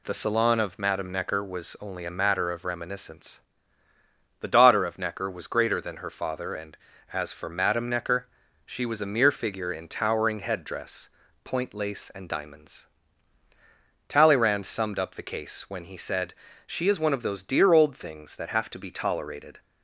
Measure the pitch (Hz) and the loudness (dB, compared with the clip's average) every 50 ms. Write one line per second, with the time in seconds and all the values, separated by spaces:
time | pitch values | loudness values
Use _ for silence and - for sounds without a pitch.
0 | _ - 101 - - 110 107 110 113 117 117 113 110 95 - - 101 98 98 98 | _ -2 -2 0 0 2 2 4 4 4 4 4 2 -2 -2 -2 -2 0 0 0
1 | 95 92 90 95 90 - 101 101 101 95 92 90 85 - - - 107 101 92 90 | -2 -4 -4 -4 -2 0 -2 -2 -2 -2 -6 -4 -4 -6 -8 -8 -8 -8 -6 -6
2 | 85 87 90 92 98 101 98 92 90 87 87 85 - 90 87 85 85 85 98 98 | -6 -6 -2 0 2 2 2 2 0 -2 -2 -4 -4 -6 -6 -4 -6 -8 -6 -8
3 | - - 78 78 - - - - _ _ _ _ _ _ _ _ _ _ _ _ | -8 -10 -12 -14 -14 -14 -14 -16 _ _ _ _ _ _ _ _ _ _ _ _
4 | _ _ _ _ _ _ _ _ - 98 95 117 127 127 110 101 92 87 - - | _ _ _ _ _ _ _ _ -6 4 8 10 10 10 8 6 2 -2 -4 -4
5 | 92 87 - - 95 98 90 90 85 - - 117 117 110 101 90 82 87 82 85 | -6 -6 -4 -4 -6 -6 -6 -8 -10 -2 0 0 2 2 0 -2 -4 -8 -10 -8
6 | 92 85 - - 87 80 78 80 87 90 95 90 80 78 78 _ - - - - | -10 -10 -8 -6 -4 -4 -4 -4 -6 -6 -6 -8 -10 -12 -18 _ -20 -20 -20 -20
7 | _ _ - 95 90 - - - - 82 85 87 95 101 107 117 120 120 123 120 | _ _ -4 -4 -4 -4 -6 -8 -8 -8 -4 0 0 0 0 0 -2 -2 -4 -4
8 | - - 123 127 - _ _ _ _ _ _ _ _ - - - 123 117 113 101 | 0 0 -2 -2 -2 _ _ _ _ _ _ _ _ -14 -6 -4 -2 -2 -2 -4
9 | 104 98 104 113 131 143 - - - 107 95 98 90 90 85 80 85 - - - | -4 -4 0 4 4 4 4 2 -4 -4 -4 -4 -6 -4 -6 -6 -8 -8 -4 -2
10 | 117 110 113 110 110 110 107 107 95 120 113 92 76 - 76 71 71 - - - | 0 2 2 4 2 2 0 -2 -2 -4 -4 -4 -4 -8 -8 -8 -8 -10 -12 -14
11 | - - _ _ _ _ _ _ _ - - 127 120 - - 104 104 104 101 - | -14 -16 _ _ _ _ _ _ _ -4 -2 -2 -2 -4 -6 -4 -4 -4 -4 -6
12 | - - - 98 95 82 82 76 76 73 71 76 76 76 - - - _ _ _ | -8 -8 -10 -12 -6 -6 -6 -6 -6 -10 -16 -20 -18 -16 -16 -16 -18 _ _ _
13 | _ _ _ _ _ _ _ _ _ _ _ _ _ - _ _ _ _ _ _ | _ _ _ _ _ _ _ _ _ _ _ _ _ -20 _ _ _ _ _ _
14 | _ _ - 143 156 160 147 127 117 107 104 101 98 - - - 113 107 101 95 | _ _ 6 6 8 8 8 6 6 4 2 2 0 -4 -2 -2 -2 -2 0 -2
15 | 95 - - - - - 95 82 76 - - - - _ 98 90 85 87 95 90 | -4 -4 -4 -12 -10 -8 -8 -8 -6 -6 -8 -10 -8 _ -8 -10 -8 -10 -8 -6
16 | - - 101 92 90 87 - - - - - - _ - - - 165 190 208 160 | -4 -2 -2 -2 -2 -4 -8 -20 -20 -20 -20 -20 _ -12 -6 0 0 0 2 2
17 | 156 156 143 123 113 104 101 98 - - 127 147 190 196 170 160 156 143 - - | 2 0 0 2 0 -2 -4 -4 -4 0 4 6 8 8 10 8 8 6 4 -8
18 | - 82 78 78 76 - - - 85 - - 110 110 - - 98 98 90 - - | -10 -10 -10 -10 -12 -12 -8 -8 -6 0 0 -2 -2 -2 -10 -10 -10 -8 -8 -2
19 | - 101 90 82 76 73 73 71 - 73 - - _ _ _ _ | 0 0 0 0 -2 -6 -8 -10 -10 -14 -18 -20 _ _ _ _